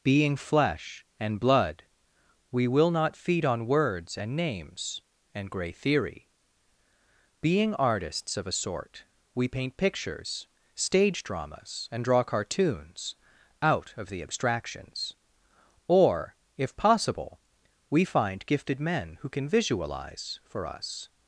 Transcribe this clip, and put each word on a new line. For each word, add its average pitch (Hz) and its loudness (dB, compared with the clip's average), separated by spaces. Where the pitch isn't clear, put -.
Being 143 4
flesh 135 0
and 107 -2
blood 113 2
we 123 0
will 147 4
not 160 0
feed 170 0
on 117 0
words 117 0
and 107 -6
names 147 -6
and 98 -8
gray 87 -4
theory. 139 -2
Being 202 2
artists 107 -2
of 95 -6
a 95 -6
sort - -6
we 123 0
paint 131 -6
pictures, - -4
stage 196 2
dramas - -10
and 117 -4
draw 123 4
cartoons 104 -2
out 147 2
of 101 -10
the 92 -6
abstractions. - -4
Or, 143 6
if 135 -4
possible, - 2
we 160 6
find 104 0
gifted 139 -2
men 139 -4
who 143 -8
can 139 -4
visualize 80 -2
for 95 -6
us. - -10